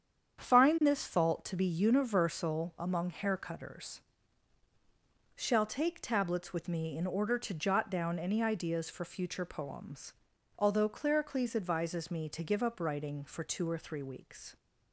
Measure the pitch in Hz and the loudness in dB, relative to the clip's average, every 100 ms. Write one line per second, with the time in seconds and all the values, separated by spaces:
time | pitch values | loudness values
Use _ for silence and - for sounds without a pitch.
0 | _ _ _ - - 247 277 330 294 285 | _ _ _ -18 6 8 8 6 4 4
1 | - 180 165 - - 180 185 165 208 262 | 0 2 2 2 -4 0 0 4 4 4
2 | 247 208 170 - 165 156 165 - 180 180 | 4 4 2 0 -2 0 -4 -4 -2 0
3 | 180 - 196 190 - 170 - - - - | -2 -2 -2 -2 -4 -10 -10 -12 -14 -16
4 | _ _ _ _ _ _ _ _ _ _ | _ _ _ _ _ _ _ _ _ _
5 | _ _ _ - - 233 214 233 339 339 | _ _ _ -8 0 2 2 0 -2 -2
6 | - 220 180 175 - 170 - 170 160 165 | -2 0 0 -2 -2 -6 -2 -4 -2 -2
7 | 180 175 208 240 - 160 196 196 - 180 | -2 0 0 -2 -2 -4 0 0 0 -2
8 | 170 175 180 214 226 214 165 165 160 - | -2 -2 -2 0 0 0 -2 -2 -4 -8
9 | 175 - 180 - 175 - 143 - - 147 | -8 -4 -6 -4 -6 -6 -8 -8 -10 -12
10 | - _ _ _ _ - 208 202 214 214 | -14 _ _ _ _ 0 2 4 0 0
11 | 294 302 302 262 247 220 175 160 165 170 | 2 2 2 -2 0 -2 0 0 0 -4
12 | - 170 156 - 160 208 240 233 165 147 | -4 -4 -4 -6 -2 0 0 -2 -2 -2
13 | 147 147 143 - 156 - 165 165 - 151 | -4 -6 -8 -8 -6 -2 -2 -2 -4 -8
14 | 135 127 - - - - _ _ _ | -6 -10 -14 -18 -18 -20 _ _ _